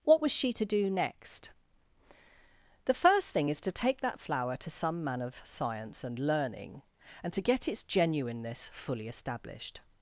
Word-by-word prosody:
What 315 Hz, +1 st, +6 dB
was 300 Hz, -2 st, +1 dB
she 255 Hz, 0 st, +2 dB
to 220 Hz, -1 st, -1 dB
do 205 Hz, -1 st, 0 dB
next? 190 Hz, -2 st, +1 dB, 1.3 s
The 260 Hz, -, +2 dB
first 380 Hz, +7 st, +5 dB
thing 145 Hz, -, -1 dB
is 150 Hz, 0 st, +6 dB
to 190 Hz, -, -3 dB
take 260 Hz, +6 st, 0 dB
that 255 Hz, -2 st, -4 dB
flower 125 Hz, 0 st, -4 dB
to 165 Hz, -, -8 dB
some 165 Hz, +1 st, +3 dB
man 125 Hz, -3 st, -5 dB
of 125 Hz, +1 st, -10 dB
science 110 Hz, -1 st, 0 dB
and 120 Hz, -1 st, -8 dB
learning 140 Hz, -5 st, -4 dB, 0.4 s
and 175 Hz, -, -2 dB
to 195 Hz, -, +4 dB
get 245 Hz, +5 st, +1 dB
its 220 Hz, -, +2 dB
genuineness 125 Hz, -9 st, -2 dB
fully 115 Hz, -4 st, -8 dB
established. 120 Hz, 0 st, -2 dB
155 Hz, 170 wpm, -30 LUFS, -, 1.3 s, What